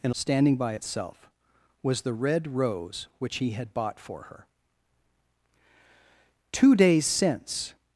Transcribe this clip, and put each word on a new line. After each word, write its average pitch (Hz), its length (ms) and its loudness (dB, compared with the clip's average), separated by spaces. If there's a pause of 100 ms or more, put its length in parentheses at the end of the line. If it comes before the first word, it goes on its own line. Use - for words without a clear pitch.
In 127 80 0
a 123 40 -4
standing 139 460 2
by 120 180 -6
itself, - 580 -10 (520)
was 131 200 -2
the 123 120 -4
red 143 420 -2
rose 101 520 -4 (100)
which 123 180 -6
he 127 160 -2
had 107 220 -10
bought 110 260 -6
for 85 240 -14
her - 220 -20 (2000)
two 262 240 8
days 175 300 6
since! - 680 -4 (220)